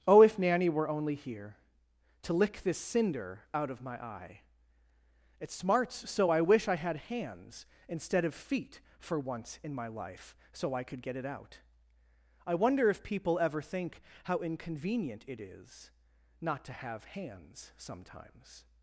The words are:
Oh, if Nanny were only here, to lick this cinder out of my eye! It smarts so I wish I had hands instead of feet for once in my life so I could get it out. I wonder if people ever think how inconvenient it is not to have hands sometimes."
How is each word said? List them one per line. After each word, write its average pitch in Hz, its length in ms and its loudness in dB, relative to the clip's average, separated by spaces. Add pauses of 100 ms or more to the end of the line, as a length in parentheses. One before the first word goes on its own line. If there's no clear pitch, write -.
Oh, 208 160 12
if 214 160 8
Nanny 180 300 4
were 151 200 0
only 151 260 -2
here, 110 420 -10 (640)
to 175 100 -2
lick 202 280 2
this 170 160 0
cinder 131 760 -2
out 147 160 -2
of 123 140 -10
my 120 200 -10
eye! 95 380 -12 (960)
It - 120 -10
smarts - 580 0
so 185 220 4
I 165 120 4
wish 202 260 6
I 190 80 2
had 160 320 -6
hands 113 580 -10 (220)
instead 170 380 0
of 151 100 0
feet - 460 -6 (160)
for - 220 -4
once 123 440 -6
in 151 100 -6
my 120 140 -6
life 101 480 -10 (160)
so 143 220 -4
I 127 100 -2
could 127 180 -10
get 127 140 -6
it 127 100 -6
out. 120 360 -10 (840)
I 175 100 0
wonder 247 340 4
if - 140 0
people 180 360 0
ever 156 220 2
think 180 400 -6 (240)
how 180 140 0
inconvenient 165 880 -4
it 127 120 -10
is 92 520 -16 (500)
not 156 240 -6
to 131 80 -12
have 117 320 -10
hands 101 720 -14
sometimes." - 880 -16 (180)